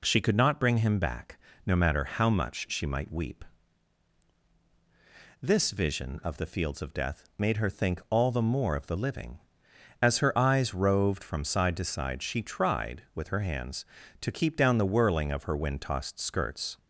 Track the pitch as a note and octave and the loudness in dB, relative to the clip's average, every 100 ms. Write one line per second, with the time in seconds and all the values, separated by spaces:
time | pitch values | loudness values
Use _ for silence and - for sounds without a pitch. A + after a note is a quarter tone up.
0 | - A2+ A#2 G#2 C3+ - B2 A#2 A2 G#2 | 2 2 4 4 2 2 2 4 2 2
1 | D#2+ A#1+ - - - - - F2 E2+ C#2+ | 0 -4 -12 -20 -20 -10 0 4 4 2
2 | C#2+ - A2+ G2+ B1 - - - D#2 C2+ | -2 0 2 2 -2 -6 -8 -6 -4 -4
3 | D#2 D#2+ D2 - - _ _ _ _ _ | -4 -4 -6 -8 -18 _ _ _ _ _
4 | _ _ _ _ _ _ _ _ _ _ | _ _ _ _ _ _ _ _ _ _
5 | _ - - _ B2+ G3+ - G2 E2 - | _ -20 -20 _ 2 2 2 0 0 0
6 | C2 C#2 E2+ D2 D#2+ - D#2 D2 D2 - | -6 -6 -6 -4 -6 -2 -2 -4 -8 -4
7 | C2+ - _ - G#2 G#2+ G#2 - G2 F2 | -6 -6 _ -4 -2 0 -2 0 -2 -2
8 | - A2 B2+ A#2+ A2+ C3 A2 D2 - E2+ | 0 2 2 2 0 0 0 -2 -4 -4
9 | C3+ - A#1 - _ _ _ - - - | -4 -6 -12 -14 _ _ _ -20 -20 0
10 | A#2+ - C#3 A#2+ C3 C3+ B2+ F2+ G2 G2 | 2 4 2 4 4 2 0 2 2 4
11 | G2+ G2 - D#2 D2 G2 F#2 E2+ F2+ - | 2 0 -4 -4 -2 2 2 0 -4 -4
12 | C2+ C2 - A#2+ - - F#3 E2+ G#1+ B1+ | -4 -4 -4 -4 -6 -2 -2 0 -4 -10
13 | - - D#2 G2 G2 C#2 B1 - - - | -10 -8 -2 -2 0 -2 -4 -10 -12 -20
14 | - - - - D#3+ D#3 C3 A#2 G2 A2 | -20 -8 -6 0 0 4 4 6 4 4
15 | A2+ E2 D2 C#2+ - D2+ D#2 C#2 - C2+ | 4 2 0 -2 -2 -2 0 -4 -2 -4
16 | - - - F#2+ A#1 - - - | -4 -10 -6 -4 -4 -6 -10 -10